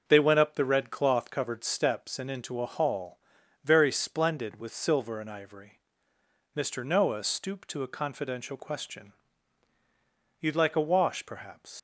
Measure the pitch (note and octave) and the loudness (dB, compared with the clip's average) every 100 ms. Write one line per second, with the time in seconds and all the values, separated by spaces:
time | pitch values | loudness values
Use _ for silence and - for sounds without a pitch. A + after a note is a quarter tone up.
0 | _ D3+ D3 D3+ D3+ - C3+ C3+ B2 - | _ 8 8 6 4 2 0 0 0 0
1 | C#3 B2 - - A#2 A2+ - - C#3+ A2 | 2 2 0 -6 -4 -6 -6 0 0 0
2 | - - C3 C3+ - B2 A#2+ - D3+ G2+ | -8 -10 -8 -8 -6 -6 -6 -2 0 0
3 | F2+ _ _ _ _ _ C3+ D#3+ D3 - | -6 _ _ _ _ _ 4 6 6 2
4 | - - D#3+ D#3 A2 G#2+ A2+ - - D3 | -6 0 0 0 -8 -8 -12 -6 0 0
5 | A2+ A2 G#2+ G#2 G2 G2 G2+ _ _ _ | 0 -8 -8 -12 -14 -18 -20 _ _ _
6 | _ _ _ _ _ D3 C3+ - B2+ F#3 | _ _ _ _ _ -6 -4 -6 0 2
7 | F3 G#2+ G#2+ - - G3 - D3+ C3 - | 2 0 -4 -6 -6 -10 -8 -6 -6 -4
8 | C#3+ C3 C3 B2 - - - D3 - - | -6 -4 -6 -6 -8 -12 -8 -8 -8 -14
9 | G2+ _ _ _ _ _ _ _ _ _ | -18 _ _ _ _ _ _ _ _ _
10 | _ _ _ _ D#3 D3+ D#3+ D#3+ D#3 F#3 | _ _ _ _ -2 2 2 2 2 4
11 | D#3+ - - G#2 G2 F#2 - - | 4 0 -12 -14 -14 -18 -18 -18